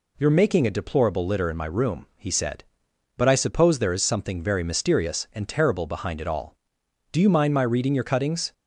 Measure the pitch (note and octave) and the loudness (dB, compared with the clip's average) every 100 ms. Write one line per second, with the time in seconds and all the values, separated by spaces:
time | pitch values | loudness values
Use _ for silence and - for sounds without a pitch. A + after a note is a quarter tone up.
0 | _ _ D3 D#3 G#3+ F#3+ A#2 G2+ - C#3+ | _ _ 2 4 4 4 2 -2 -2 2
1 | A2+ F#2 F2+ G2+ E2+ D#2+ D#2+ F2+ C3 D#2 | 2 2 -2 0 -2 -2 -4 -2 -2 -4
2 | - _ - - D2 - _ _ _ _ | -12 _ -6 -4 -4 -8 _ _ _ _
3 | _ - B2 C3+ - - E3+ C#3+ G#2 F2+ | _ 0 2 2 0 4 4 4 -2 -2
4 | - G#2+ - F2+ E2 G2 E2+ E2+ - D3 | -2 -2 -4 -4 -2 -2 -2 -2 0 0
5 | E2 - - G#2+ G2+ - D#3 F2+ D#2+ E2+ | 0 -6 -10 -8 -6 0 0 0 -4 -4
6 | F#2 D#2 E2+ D2+ A#1+ _ _ _ _ _ | -6 -6 -4 -6 -8 _ _ _ _ _
7 | _ D3 G3+ D#3+ D3 C#3+ B2 B2 C3 C#3 | _ 2 4 4 2 0 0 0 0 0
8 | - B2+ C#3+ E3 - _ | 0 -2 -2 -4 -6 _